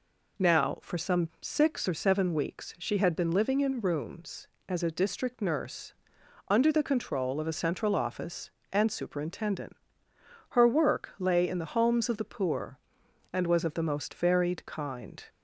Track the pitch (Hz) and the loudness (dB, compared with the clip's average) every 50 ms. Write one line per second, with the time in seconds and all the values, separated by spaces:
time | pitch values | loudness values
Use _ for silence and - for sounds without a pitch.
0 | _ _ _ _ _ _ _ _ 185 175 170 156 135 139 - - - - - 160 | _ _ _ _ _ _ _ _ 2 4 4 4 4 2 -4 -6 -8 -6 -6 -4
1 | - - 180 180 170 165 _ _ - - - - 294 320 311 - - 196 165 - | -2 0 0 0 0 -2 _ _ -14 -8 2 2 2 2 2 -2 -4 -4 -4 0
2 | - 196 190 196 185 180 165 151 135 - _ - - - - _ - - 208 185 | 2 2 2 4 2 0 0 -2 -2 -4 _ -12 -16 -16 -14 _ -4 -2 0 2
3 | 196 180 160 190 175 165 165 190 220 269 269 277 277 269 269 247 202 185 170 147 | 2 2 2 2 0 2 2 2 2 2 0 0 0 0 -2 0 0 0 0 0
4 | 120 90 71 165 - - - - - _ _ _ _ - 180 170 170 165 160 - | -2 -6 -10 -14 -14 -14 -16 -16 -18 _ _ _ _ -4 -4 -2 -2 -2 0 0
5 | 185 202 - - 254 247 _ _ 214 180 156 131 131 135 - - - - _ _ | -2 -2 -2 -4 -6 -6 _ _ -2 -2 -2 -2 -4 -8 -10 -14 -16 -18 _ _
6 | _ _ _ _ - - - - _ _ 196 233 262 311 - 311 285 - 277 247 | _ _ _ _ -20 -20 -20 -20 _ _ 2 4 4 4 4 2 2 2 0 -2
7 | - - 160 135 131 127 135 151 156 160 160 - - 170 175 - - 208 202 151 | 0 -2 -2 -2 0 -2 -2 -2 -2 -2 -4 0 -2 -2 0 0 0 0 2 0
8 | 117 120 - - 156 170 - - - - _ _ _ _ - 202 214 214 - - | 0 -2 -4 -6 -8 -8 -8 -12 -14 -16 _ _ _ _ 0 0 0 0 -2 -4
9 | 135 - - 143 151 165 - - 220 208 202 - 120 - - _ _ _ _ _ | -8 -6 -6 -6 -6 -6 -6 -4 -4 -4 -2 -4 -6 -12 -14 _ _ _ _ _
10 | _ _ _ _ _ - - - _ _ - 247 240 240 233 302 320 202 127 127 | _ _ _ _ _ -20 -20 -20 _ _ 4 6 6 6 6 4 4 4 2 0
11 | - - - - 185 185 180 175 175 175 185 175 160 - - 233 226 233 240 240 | -4 -12 -8 -2 0 2 4 4 2 2 0 -4 -4 -2 2 2 2 4 2 2
12 | 220 - 226 - 208 _ - - 196 175 143 123 101 113 131 _ _ _ _ _ | 0 -2 -2 -4 -4 _ -4 -2 -2 0 0 -2 -4 -8 -12 _ _ _ _ _
13 | _ _ _ _ _ _ - 185 180 170 170 170 165 160 - - 165 160 147 147 | _ _ _ _ _ _ -4 -2 2 2 2 2 2 0 -2 -2 -2 -2 -2 -4
14 | - - - - - 175 180 180 175 175 180 165 - - - - 147 143 127 123 | -6 -10 -6 0 0 2 2 2 2 0 -2 -4 -8 -12 -8 -6 -6 -6 -6 -8
15 | 113 78 - - - - _ _ | -10 -12 -14 -16 -20 -20 _ _